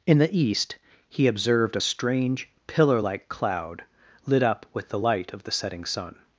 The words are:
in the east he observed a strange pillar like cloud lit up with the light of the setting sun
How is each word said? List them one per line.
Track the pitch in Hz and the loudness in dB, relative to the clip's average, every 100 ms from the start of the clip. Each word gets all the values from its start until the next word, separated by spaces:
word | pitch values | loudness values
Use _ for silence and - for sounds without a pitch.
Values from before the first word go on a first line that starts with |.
in | - 151 | 6 6
the | 160 | 6
east | 190 123 101 - - _ _ _ | 2 0 0 -4 -10 _ _ _
he | - 131 | 0 2
observed | 107 110 117 113 | 2 2 2 2
a | 104 | -2
strange | - - 123 131 127 131 - _ - | -4 -4 -2 0 -2 -4 -8 _ -4
pillar | - 151 120 | 2 4 4
like | 104 98 _ | 0 -6 _
cloud | - 110 90 82 87 - _ _ _ - | -4 -2 -2 -6 -14 -20 _ _ _ 0
lit | 135 | 2
up | 123 104 - | 2 0 -6
with | - - | -10 -6
the | 107 | -2
light | 117 104 90 | 0 -2 -4
of | 104 | -12
the | - | -8
setting | - 101 90 | -6 -6 -8
sun | 85 - 87 - _ | -8 -8 -10 -16 _